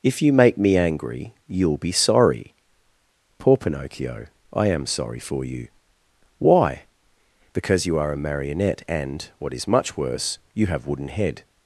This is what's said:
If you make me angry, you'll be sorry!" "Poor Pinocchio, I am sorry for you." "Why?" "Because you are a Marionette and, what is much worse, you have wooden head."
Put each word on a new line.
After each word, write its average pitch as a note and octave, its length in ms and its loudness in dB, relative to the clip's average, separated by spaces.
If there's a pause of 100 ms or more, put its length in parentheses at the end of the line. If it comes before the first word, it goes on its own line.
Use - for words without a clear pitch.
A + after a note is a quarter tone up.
If C3+ 180 0
you D3 120 4
make B2 240 6
me G2 200 4
angry, D2+ 580 -2 (100)
you'll F2+ 320 0
be E2+ 140 -6
sorry!" G#2 640 2 (840)
"Poor C3+ 180 4
Pinocchio, C2+ 720 -8 (260)
I G#2 160 0
am D2+ 200 -2
sorry A#1+ 320 -6
for C2 260 -6
you." B1+ 220 -10 (720)
"Why?" C#3+ 460 4 (680)
"Because F#2 340 0
you E2 120 0
are D2+ 160 -2
a C#2+ 40 -4
Marionette D2 680 -4
and, C#2+ 520 -6
what D2 160 -8
is B1 120 -10
much - 300 0
worse, C2 420 -6 (140)
you G#2+ 140 0
have D2 200 -4
wooden C#2 220 -6
head." E2 360 -4 (220)